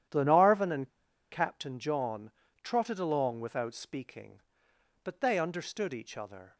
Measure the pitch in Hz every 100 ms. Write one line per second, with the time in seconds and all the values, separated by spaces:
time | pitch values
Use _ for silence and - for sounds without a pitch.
0 | _ 151 143 165 196 208 190 147 131 _
1 | _ _ _ - 175 - 147 127 131 147
2 | 123 110 107 _ _ _ - 240 226 190
3 | 170 147 131 117 113 135 117 120 - 143
4 | 120 113 104 98 _ _ _ _ _ _
5 | - - 262 196 165 175 - - 196 123
6 | - - 104 98 92